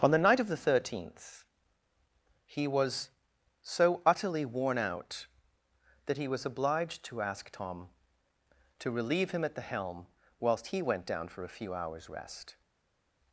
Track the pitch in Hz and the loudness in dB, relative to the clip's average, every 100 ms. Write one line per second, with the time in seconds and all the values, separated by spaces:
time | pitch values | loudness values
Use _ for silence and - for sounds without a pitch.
0 | 139 156 185 254 214 156 - 127 - 107 | 6 6 6 6 2 0 4 4 2 -8
1 | 85 - - - _ _ _ _ _ _ | -8 -14 -18 -20 _ _ _ _ _ _
2 | _ _ _ _ _ - 147 139 135 - | _ _ _ _ _ -4 0 2 2 0
3 | - _ _ _ _ _ - - 175 175 | -10 _ _ _ _ _ -10 4 6 8
4 | 160 180 202 160 135 123 131 123 104 87 | 4 4 0 -2 -2 0 2 2 0 -2
5 | - - - _ _ _ _ _ _ _ | -8 -14 -14 _ _ _ _ _ _ _
6 | - 139 139 131 135 120 139 156 170 - | -4 -2 -2 -2 -4 0 0 0 -2 -8
7 | - 117 101 98 - - 95 90 90 _ | -10 -4 -4 -4 -12 -8 -8 -8 -12 _
8 | _ _ _ _ _ _ _ _ 131 117 | _ _ _ _ _ _ _ _ -4 -2
9 | 117 170 185 175 156 - - 117 92 87 | 0 0 0 0 -2 -4 -6 -4 -4 -8
10 | 87 _ _ _ 117 113 - 190 151 95 | -14 _ _ _ 2 2 -2 -2 0 -2
11 | 82 90 82 - 90 - 104 90 82 82 | -2 -4 -4 -8 -10 -8 -6 -4 -4 -8
12 | 80 62 50 - - - _ _ _ _ | -10 -12 -12 -16 -16 -20 _ _ _ _
13 | _ _ _ | _ _ _